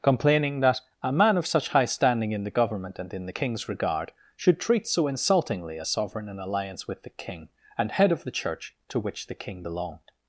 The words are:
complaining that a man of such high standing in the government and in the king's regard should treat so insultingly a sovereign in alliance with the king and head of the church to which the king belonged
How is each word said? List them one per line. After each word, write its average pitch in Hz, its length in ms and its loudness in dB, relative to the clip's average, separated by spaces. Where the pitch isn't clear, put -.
complaining 143 600 4
that 131 200 4
a 131 80 -2
man 190 260 4
of 165 80 0
such - 240 0
high 131 160 4
standing 117 460 2
in 104 120 -2
the 101 80 -4
government 104 460 0
and 92 160 -8
in 92 140 -6
the 92 60 -10
king's 120 380 -4
regard 82 440 -2
should 175 240 4
treat - 260 2
so 156 200 0
insultingly 107 680 0
a 80 100 -8
sovereign 107 440 -4
in 98 100 -8
alliance 98 480 -4
with - 160 -6
the 98 60 -12
king - 400 -12
and 110 140 0
head 190 180 6
of 160 120 0
the 131 80 -6
church - 440 -6
to 131 100 -2
which 104 280 -6
the 95 80 -10
king 92 300 -10
belonged 85 480 -6